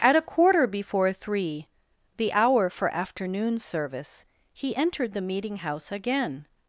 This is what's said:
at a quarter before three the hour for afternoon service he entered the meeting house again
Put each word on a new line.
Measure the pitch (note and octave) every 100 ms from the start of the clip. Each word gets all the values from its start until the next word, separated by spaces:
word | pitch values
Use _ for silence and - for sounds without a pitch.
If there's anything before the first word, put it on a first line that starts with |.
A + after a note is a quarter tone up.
at | B3
a | D#4
quarter | D#4+ - F4+ F#4
before | A#3+ G3+ G3+ G3 F#3
three | F#3+ - G#3 F3 D3+ D#3 _ _ _ _ -
the | A3
hour | G#3 A#3 B3+ F#3
for | - G3
afternoon | - F#3 - F#3 F#3+ A3+ A3+
service | - E3 D3 C3 D3 - _ _ _
he | - C4+
entered | B3 E4 - A#3
the | G3
meeting | F#3 F#3+ G#3
house | G3+ D#3+ D3+ -
again | G3+ G#3+ C4+ G#3+ C3+ D3 _